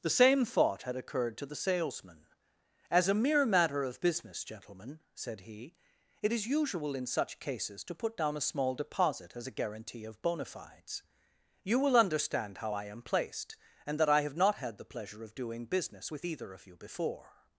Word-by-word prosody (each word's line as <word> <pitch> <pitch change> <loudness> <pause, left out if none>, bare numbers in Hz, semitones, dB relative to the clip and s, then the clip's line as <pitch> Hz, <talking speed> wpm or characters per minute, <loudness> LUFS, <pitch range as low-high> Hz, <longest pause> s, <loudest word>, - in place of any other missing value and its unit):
The - - -1
same 260 +1 +8
thought 100 - +3
had 125 0 -4
occurred 125 -3 -2
to 145 - -5
the 150 +2 -10
salesman. 150 - -2 0.6
"As 180 +1 +6
a 200 +2 +4
mere 290 +2 +5
matter 170 - +4
of 125 -2 -5
business, 175 -2 0
gentlemen," 110 +8 -13
said 110 -4 -7
he, 115 - -13 0.5
"it 210 - +3
is 230 -2 0
usual 215 - 0
in 130 -1 -4
such - - -1
cases 100 -1 -4
to - - -7
put 225 +6 -4
down 150 -2 0
a 150 -1 +1
small 130 -3 +1
deposit 150 +2 -1
as 120 - -7
a 130 - -9
guarantee 110 +2 -5
of 110 0 -11
bona 170 -2 0
fides. - - -10 0.6
You 230 +6 +3
will 275 -2 +4
understand 155 - +3
how 110 -1 -3
I 105 0 -3
am 105 +3 -11
placed, 125 - -2 0.3
and 150 +1 -3
that 155 -1 +5
I 150 0 +7
have 150 0 -5
not 200 +3 +5
had 110 -4 -6
the - - -15
pleasure 105 +1 -8
of 110 - -16
doing 120 -2 -5
business 180 0 -2
with 150 +3 -6
either 160 - -5
of 95 - -17
you 90 - -18
before." - - -6
145 Hz, 200 wpm, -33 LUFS, 115-180 Hz, 0.6 s, same